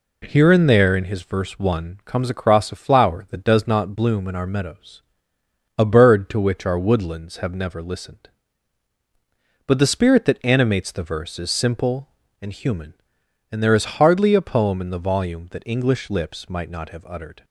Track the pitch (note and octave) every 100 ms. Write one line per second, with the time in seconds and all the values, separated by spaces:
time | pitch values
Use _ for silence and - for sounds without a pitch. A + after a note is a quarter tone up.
0 | _ _ - C#3+ D#3 F#3 D#3 G#2+ F#2+ F#2+
1 | F#2 F#2 - F#2+ F#2 - F#2+ F2 E2+ F#2+
2 | - B2+ B2 A2+ - G#2+ - G2 - C3+
3 | G#2 D#2 - F2+ A2+ A2 G#2+ G#2+ G2 G2+
4 | A#2 G#2+ F#2+ F2+ F#2 G2+ F2+ D2+ - -
5 | _ _ _ _ _ _ _ - G#2+ A#2
6 | B2 G#2 F#2+ A2 G2 F#2 F#2+ F2+ F#2+ A#2
7 | F2 E2 E2 - F#2 F#2 F#2 E2+ E2+ F2+
8 | - E2 _ _ _ _ _ _ _ _
9 | _ _ _ _ _ _ - C3+ C#3+ -
10 | B3 C4 - B2+ B2 C3 A#2+ G2 - -
11 | - D#2+ D#2 - F2 - B2 A#2 B2 C3
12 | C#3 _ _ _ G2+ G2+ C#3+ F#2 D#2 _
13 | _ _ _ _ _ A2 A2 G#2+ - -
14 | D#3 F3+ G#3 G3+ - A#2+ G#2 F#2 F2+ F2+
15 | F#2 F#2+ F2+ E2+ E2+ - A#2 A#2+ B2+ B2+
16 | - G2 D2+ - - F2 E2+ E2+ D#2 E2+
17 | - E2+ D#2+ - _